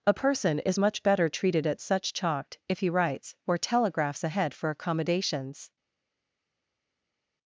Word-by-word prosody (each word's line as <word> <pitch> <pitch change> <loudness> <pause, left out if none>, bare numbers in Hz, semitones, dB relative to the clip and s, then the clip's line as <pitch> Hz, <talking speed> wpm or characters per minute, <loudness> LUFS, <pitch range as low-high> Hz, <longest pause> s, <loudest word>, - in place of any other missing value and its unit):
A 205 - +7
person 210 - +1
is 190 +1 0
much 205 +2 +2
better 200 -4 +4
treated 165 0 +1
at 150 -2 -1
such 190 -1 -1
chalked 155 -6 -3
if 185 +2 -2
he 185 -3 +1
writes 170 -6 -1
or 175 - +2
telegraphs 175 -9 0
ahead 165 -3 -1
for 160 - -4
accommodations. 160 -3 -2
175 Hz, 135 wpm, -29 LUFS, 155-195 Hz, -, A